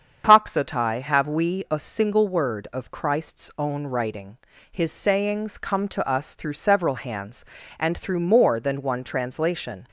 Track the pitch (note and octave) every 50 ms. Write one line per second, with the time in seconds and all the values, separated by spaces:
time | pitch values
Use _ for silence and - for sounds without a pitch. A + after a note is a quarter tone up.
0 | _ _ _ _ - - G#3+ G#3+ G#3+ - - D#3 C3+ - D#3 B2+ A#2 A2+ A2 B2
1 | C#3 C#3 D3 C#3 C#3 D3+ D3+ D#3+ E3 E3+ F3+ F#3+ - _ D#3 D3+ - - - -
2 | A3 G#3 G3+ G#3+ G#3+ F#3+ F3+ F3 D3 B2+ A2 G#2 G2+ - - C3 - - - -
3 | - D3+ C#3+ D#3 D#3+ - - - - - - - D3 D3 C#3+ C#3+ D3 C#3 B2+ B2
4 | A#2 A2 G#2 G#2 G2 F#2+ G#2+ _ _ _ - - - _ - - E3+ D#3+ - -
5 | - G#3 F#3+ G3+ G3+ G#3 G#3 G#3 G#3+ G#3+ - - - - G3+ F#3+ G3+ G3+ - -
6 | - - C3 C3+ D3 - - - - D#3 C#3+ - - G#3 G3+ G3 F3+ D3+ C3 A#2+
7 | - B2+ A2 G2+ G2 G#2 A#2 - - - - - - - - - D#3 E3 E3+ -
8 | - - F#3 F3 F3 F3 G#3+ B3 A3 D3 A#2 A#2 B2 C#3 C3+ C#3 C3 C3+ B2+ B2
9 | B2+ - - C3+ B2 B2+ - - D#3 E3+ F3 - - B2+ G#2 F#2 A#2+ -